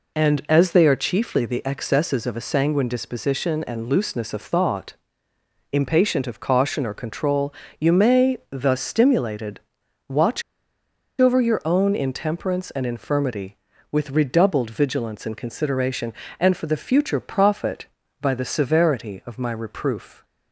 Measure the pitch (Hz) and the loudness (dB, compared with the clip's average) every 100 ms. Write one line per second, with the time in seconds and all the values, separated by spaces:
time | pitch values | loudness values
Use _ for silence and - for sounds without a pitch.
0 | _ 156 156 147 - 156 185 180 156 139 | _ 0 2 2 4 4 6 6 6 4
1 | - 185 233 139 113 120 131 139 - 139 | 0 -2 0 -2 -2 -4 -4 -6 0 0
2 | 165 123 120 110 - 143 143 147 127 120 | 0 -4 -4 -6 -4 0 0 0 -2 -4
3 | - 120 143 135 175 156 - 117 117 147 | -6 -4 -2 -2 -2 -4 -4 -6 0 0
4 | 214 123 110 107 - 170 170 98 - - | 0 -6 -6 -8 -2 0 0 -2 -8 -20
5 | _ _ _ _ _ _ _ 143 135 160 | _ _ _ _ _ _ _ -2 2 2
6 | 208 147 127 - - 127 139 - 120 104 | 2 0 -4 -8 0 2 2 -2 -4 -4
7 | 117 - 147 143 143 - - - 160 180 | -10 -4 0 0 -2 -8 -20 -2 2 4
8 | 220 254 262 254 _ 135 135 131 - - | 4 4 2 0 _ -2 0 0 -2 2
9 | 262 220 120 107 107 107 _ _ _ _ | 4 4 0 -4 -8 -8 _ _ _ _
10 | _ 135 185 - - _ _ _ _ _ | _ 2 2 0 -12 _ _ _ _ _
11 | _ - 254 254 233 226 156 180 196 196 | _ 2 4 4 2 0 2 2 2 0
12 | 135 127 156 165 190 180 - 139 127 120 | -2 -2 -4 -4 -2 -4 -4 -4 -4 -6
13 | - 143 139 107 95 _ _ _ _ 151 | -2 0 0 -4 -10 _ _ _ _ -4
14 | 143 143 139 170 190 147 113 113 143 135 | 0 0 2 4 4 2 -2 -2 -2 0
15 | 117 107 113 107 120 - 143 131 131 - | -4 -6 -8 -8 -10 -4 -2 0 -2 -4
16 | 117 - - - 185 180 147 151 - 269 | -8 -8 -18 0 0 0 -2 -4 2 0
17 | 285 131 - - 202 202 107 - - _ | 2 -4 -2 2 2 2 -6 -6 -14 _
18 | _ _ 143 123 127 - 127 160 170 135 | _ _ -4 -2 -4 -2 2 4 2 0
19 | 113 98 - 110 123 113 113 - 143 107 | -6 -10 -12 -6 -6 -4 -8 -4 -4 -4
20 | - - _ _ _ | -8 -20 _ _ _